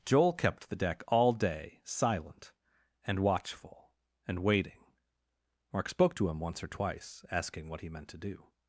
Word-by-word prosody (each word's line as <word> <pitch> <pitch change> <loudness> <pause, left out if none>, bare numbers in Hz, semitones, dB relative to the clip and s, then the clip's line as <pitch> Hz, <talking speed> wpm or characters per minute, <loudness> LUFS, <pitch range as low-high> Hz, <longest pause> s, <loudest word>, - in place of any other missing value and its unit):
Joel 165 +7 +7
kept 170 - -1
the - - -5
deck - - -2
all 120 +1 +7
day, 95 -9 -3
silent, - - -2 0.5
and 100 -1 -1
watchful, 95 -2 -1 0.4
and 90 - -3
waiting. 100 0 +2 0.9
Mark - - -2
spoke 180 -1 +5
to 95 -5 +1
him 80 0 -6
once 85 0 -5
or - - -7
twice, - - -6
asking 80 0 -3
what 80 -1 -9
he 85 - -9
meant 80 -2 -12
to 90 - -14
do. 95 +2 -10
95 Hz, 165 wpm, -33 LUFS, 80-115 Hz, 0.9 s, Joel